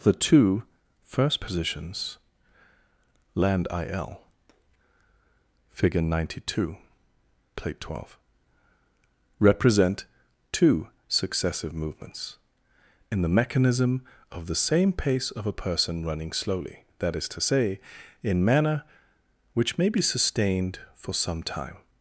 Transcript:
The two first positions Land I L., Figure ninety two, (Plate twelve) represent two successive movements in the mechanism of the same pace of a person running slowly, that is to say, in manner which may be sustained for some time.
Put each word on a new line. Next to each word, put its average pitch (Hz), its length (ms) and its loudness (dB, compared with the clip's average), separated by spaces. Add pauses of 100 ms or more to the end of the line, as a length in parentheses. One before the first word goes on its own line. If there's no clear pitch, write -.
The 202 100 6
two 113 500 6 (400)
first - 400 -2
positions 85 760 -6 (1160)
Land 92 340 2
I 87 160 -4
L., - 360 -8 (1500)
Figure 87 300 0
ninety 82 460 -2
two, - 320 -2 (800)
(Plate - 260 -8
twelve) - 360 -12 (1200)
represent 101 680 4 (480)
two 127 340 4 (220)
successive - 640 -4
movements - 680 -10 (720)
in 98 120 0
the 85 120 2
mechanism 127 680 2 (260)
of 85 140 -10
the 85 160 -4
same 180 320 2
pace 135 380 -2
of 107 160 -6
a 101 120 -4
person 85 460 -2
running 80 260 -4
slowly, - 520 -6 (160)
that 85 160 -2
is - 140 -6
to - 120 -10
say, 110 380 0 (420)
in 90 240 2
manner 151 380 2 (720)
which - 240 0
may 180 100 2
be 220 140 0
sustained 92 720 0 (160)
for - 220 -10
some 82 260 -4
time. - 360 -10 (240)